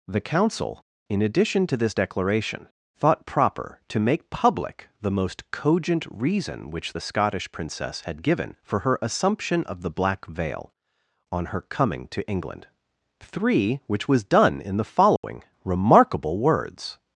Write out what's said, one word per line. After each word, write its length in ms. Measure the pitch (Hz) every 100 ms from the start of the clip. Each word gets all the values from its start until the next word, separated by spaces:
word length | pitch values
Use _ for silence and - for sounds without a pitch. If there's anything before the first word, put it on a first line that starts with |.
| -
The 140 | 98
council, 600 | - 156 220 - 57 53 _ _ _
in 120 | 101
addition 460 | 107 156 220 202 185
to 100 | 120
this 160 | 113
declaration, 800 | - 95 - 92 110 - - - _ _ _
thought 300 | 147 - -
proper 540 | - 123 - - - _
to 120 | -
make 300 | 110 160 _
public 580 | - 240 151 - - - _
the 100 | 104
most 400 | 98 95 - -
cogent 560 | - 147 175 160 165 -
reason 600 | 98 131 202 113 60 62
which 240 | 80 -
the 80 | 82
Scottish 520 | - 107 104 98 -
princess 500 | - 78 - 65 -
had 200 | - 80
given 340 | 139 165 - -
for 160 | _ 104
her 180 | 131 127
assumption 640 | 113 - 190 214 - 170
of 180 | - 90
the 80 | 90
black 360 | 78 95 95 -
veil, 460 | 80 80 50 - _ _ _ _ _ _
on 140 | 87 85
her 160 | 95
coming 460 | - - 127 67 65
to 180 | - -
England; 400 | 95 71 50 - _ _ _ _ _
three 600 | - 175 226 190 101 139 -
which 220 | 104 -
was 160 | 135
done 380 | 104 185 151 69
in 160 | 98 98
the 60 |
following 600 | 104 - 208 147 52 58 _ _
remarkable 720 | 92 90 101 190 247 76 76 92
words.' 600 | 135 110 - - - - _